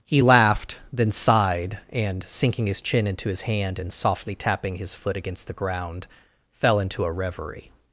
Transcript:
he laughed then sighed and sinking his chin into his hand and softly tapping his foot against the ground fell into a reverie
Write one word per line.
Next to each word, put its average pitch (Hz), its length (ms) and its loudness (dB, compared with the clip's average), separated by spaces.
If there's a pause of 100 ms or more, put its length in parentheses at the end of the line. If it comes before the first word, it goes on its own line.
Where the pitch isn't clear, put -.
he 143 160 2
laughed 120 580 6 (140)
then 117 200 2
sighed 98 680 2 (120)
and 98 360 -4
sinking 117 400 0
his 98 140 -2
chin 113 240 0
into 98 240 -4
his 92 140 -4
hand 98 360 -2
and 90 140 -6
softly 101 420 -2
tapping 98 400 -2
his 90 200 -4
foot 101 220 -4
against 92 300 -8
the - 60 -10
ground 90 540 -6 (500)
fell 110 220 2
into 95 240 -2
a 85 80 -2
reverie 85 600 -8 (220)